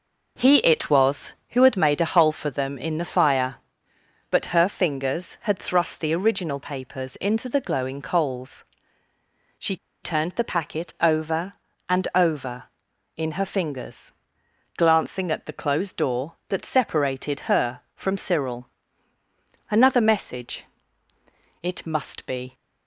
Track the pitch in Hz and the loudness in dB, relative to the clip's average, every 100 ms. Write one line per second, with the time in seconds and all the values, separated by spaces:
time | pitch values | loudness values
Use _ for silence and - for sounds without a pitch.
0 | _ _ _ - 262 285 165 160 - 143 | _ _ _ 2 4 6 4 0 2 4
1 | 135 143 - - _ 247 254 202 156 147 | 4 0 -8 -14 _ 4 4 6 0 2
2 | 165 180 156 - 151 135 139 139 160 156 | 2 4 4 2 -4 -2 -4 -4 -4 -4
3 | 170 185 151 135 127 127 _ _ _ _ | -2 2 2 2 -2 -6 _ _ _ _
4 | _ _ _ 175 - 170 175 - 170 139 | _ _ _ -2 2 2 2 0 -2 0
5 | 131 151 180 - - 196 - 180 170 - | -4 -4 -6 -6 -4 -2 0 0 0 -4
6 | 151 165 208 202 170 139 - 139 131 135 | -2 2 0 0 -4 -6 -6 -8 -8 -8
7 | 131 - 208 220 247 277 - 143 131 139 | -8 -4 -2 -2 0 -4 -2 -2 -2 -6
8 | - 175 147 123 131 - _ _ _ _ | 0 0 0 -4 -10 -16 _ _ _ _
9 | _ _ _ _ _ _ - 190 _ _ | _ _ _ _ _ _ -6 -6 _ _
10 | - 156 165 - 233 175 - 160 175 - | -2 0 0 -2 -2 -2 -2 -6 -8 0
11 | 170 156 156 160 190 _ _ _ - 185 | 2 2 0 -4 -4 _ _ _ -2 0
12 | 185 185 170 151 131 123 - _ _ _ | 2 2 2 0 -6 -10 -14 _ _ _
13 | _ - 160 151 196 202 165 131 120 - | _ -6 -4 -2 -2 -2 -2 -4 -10 -12
14 | - _ _ _ _ _ _ - 165 160 | -18 _ _ _ _ _ _ 2 4 4
15 | - - 180 143 - - 147 143 190 - | 2 -4 -2 -4 -6 -6 -2 0 -2 -2
16 | 143 123 147 _ _ 190 - 262 233 160 | -2 -2 -6 _ _ -4 2 0 2 0
17 | 139 135 - 143 - 190 120 127 _ _ | 0 -2 -4 -4 0 0 0 -6 _ _
18 | 190 196 - 165 131 120 123 _ _ _ | -4 -2 0 0 0 -6 -10 _ _ _
19 | _ _ _ _ _ _ _ 214 262 262 | _ _ _ _ _ _ _ 4 4 4
20 | 220 214 - 127 123 - - _ _ _ | 2 0 -2 -10 -10 -12 -14 _ _ _
21 | _ _ _ _ _ _ 175 180 165 156 | _ _ _ _ _ _ -6 -6 -4 -4
22 | - - - 127 127 _ _ _ | -4 -8 -6 -6 -6 _ _ _